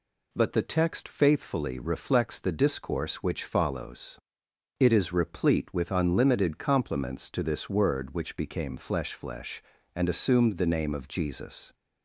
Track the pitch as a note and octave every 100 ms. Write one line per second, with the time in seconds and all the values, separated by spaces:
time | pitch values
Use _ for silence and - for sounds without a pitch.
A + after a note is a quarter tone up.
0 | _ _ _ - A2+ A#2 - D#3+ D#3+ -
1 | - - C#3+ D3+ - F2 C#2+ B1+ C2+ E2
2 | - B2+ A2+ - F#2+ D#2+ D3 - - C#2
3 | D2 - F2+ E2+ - G2 D#2 C2 A1+ B1
4 | - - _ _ _ _ _ _ B2+ A2
5 | F2+ F2+ D#2+ - D3+ F2+ - F2+ E2+ F#2
6 | F2 F#2 C3+ A2+ F2+ D2+ - C#3 - D2
7 | B1+ C2 - - D#2 D2+ - G2+ G2 C2+
8 | C2+ D#2 D#2+ - D#2 F#2 C#2+ C2 - F#2
9 | D#2+ - C#2 A#1+ - - _ _ _ F2
10 | F2 - - B2 A#2+ F2+ E2+ E2 D2+ C#2+
11 | C2+ - D2+ C#2 G1+ - - _ _ _